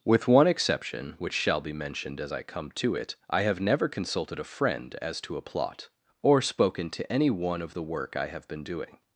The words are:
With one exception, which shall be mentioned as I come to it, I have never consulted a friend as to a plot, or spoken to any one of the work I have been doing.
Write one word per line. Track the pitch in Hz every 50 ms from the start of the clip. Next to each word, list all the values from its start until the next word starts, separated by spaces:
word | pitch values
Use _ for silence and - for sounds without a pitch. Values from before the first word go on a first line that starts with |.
| _
With | - 113 110 -
one | - 123 135 156
exception, | 180 165 - - - 82 - - - - 58 65 73 78 -
which | 87 85 -
shall | - - 101 82 76
be | 69 76 76
mentioned | 76 73 71 69 - - 69 69 73
as | 76 71
I | 71 65
come | - - - 87 78 71 -
to | - - 123
it, | 90 60 58 - - _ _ -
I | - 92
have | 101 107 95 87
never | 98 101 127 151 170 156
consulted | - - 92 - - 95 82 - - 76
a | 76
friend | - - - 143 120 76 58 62 64 - -
as | - 82 80 -
to | - - 85
a | 69
plot, | - - - 90 64 - - - - - _ _ _ _ _ _
or | - 135 147 135
spoken | - - - - 110 95 - - 85 82
to | - - - -
any | 120 131 151 147
one | 110 87 87 87 87 85
of | 85 82 -
the | 87
work | 80 78 82 73 65 - -
I | 67 71
have | 76 82 78 -
been | - - 76 76
doing. | - 87 80 64 - - _ _ _ _